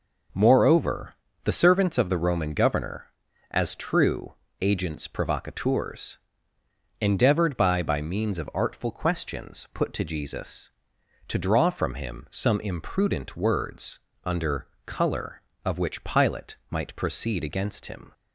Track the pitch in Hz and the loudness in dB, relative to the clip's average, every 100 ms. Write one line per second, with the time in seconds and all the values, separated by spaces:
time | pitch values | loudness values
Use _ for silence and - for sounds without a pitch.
0 | _ _ _ 90 110 127 120 165 87 52 | _ _ _ 2 6 8 6 4 2 -4
1 | 52 _ _ _ - - 175 180 185 - | -10 _ _ _ 0 6 6 6 2 0
2 | 92 90 87 87 78 78 120 87 55 - | 0 2 2 0 -2 2 2 0 -4 -10
3 | - _ _ _ _ 92 87 - - 170 | -14 _ _ _ _ -2 0 -2 0 2
4 | 117 64 - - _ _ 98 95 90 73 | 2 2 -8 -16 _ _ 0 0 -2 -6
5 | - - 80 73 - - 135 127 52 - | -8 -4 -2 -2 -4 -4 0 0 -4 -8
6 | - - _ _ _ _ _ _ _ _ | -10 -10 _ _ _ _ _ _ _ _
7 | 104 95 131 147 165 131 92 90 76 73 | 0 4 4 4 0 2 2 2 0 -2
8 | 76 98 110 87 73 - 117 - 120 - | -2 -2 -2 -4 -4 -2 -2 -2 -8 -2
9 | 165 175 - 62 - - - - - - | -2 -2 -6 -8 -8 -8 -8 -4 -2 -2
10 | 80 78 71 64 - - - _ _ _ | -4 -4 -4 -6 -6 -6 -8 _ _ _
11 | _ _ - 98 92 113 170 - 71 69 | _ _ -4 -2 2 4 2 0 -4 -2
12 | 65 58 - - 123 104 104 87 - - | -6 -8 -2 0 2 2 0 -6 -4 0
13 | 196 80 - - 104 82 53 - - - | 0 0 -6 -4 -2 0 -4 -4 -4 -4
14 | _ _ 90 87 80 69 - _ - - | _ _ -4 -2 0 -2 -6 _ -14 -2
15 | 170 71 - - _ _ 98 87 87 - | 0 0 -6 -16 _ _ -4 0 -2 -2
16 | - 139 127 62 - - _ 80 78 - | -2 2 2 0 -10 -18 _ -4 -4 -4
17 | 85 - - 95 76 95 101 - - - | -2 0 0 -2 -2 -2 -2 -4 -8 -12
18 | - _ _ | -16 _ _